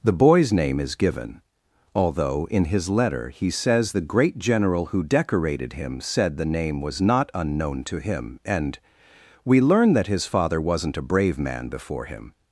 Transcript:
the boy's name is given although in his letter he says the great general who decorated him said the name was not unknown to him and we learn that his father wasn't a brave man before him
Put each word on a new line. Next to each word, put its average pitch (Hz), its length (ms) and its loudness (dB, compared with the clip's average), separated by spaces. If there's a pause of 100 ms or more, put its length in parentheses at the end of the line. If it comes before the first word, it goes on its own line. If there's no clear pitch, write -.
the 110 100 4
boy's 143 380 6
name 73 280 2
is 67 160 -4
given 58 460 -2 (520)
although 78 560 0
in 95 160 2
his 87 240 -2
letter 92 400 0
he 90 220 -4
says 117 420 0
the 101 80 0
great 117 380 0
general 98 480 0
who 90 180 -2
decorated 78 680 -2
him 67 260 -8
said 82 400 -2
the 80 80 -4
name 80 360 -2
was 73 200 -6
not 123 320 0
unknown 76 520 -4
to 87 120 -8
him 71 480 -6
and 78 320 -4 (680)
we 127 160 6
learn 196 340 6
that 101 120 2
his 98 200 -2
father 82 360 0
wasn't 80 360 -2
a 76 40 -4
brave 90 380 2
man 64 280 -4
before 65 360 -8
him 57 300 -14 (180)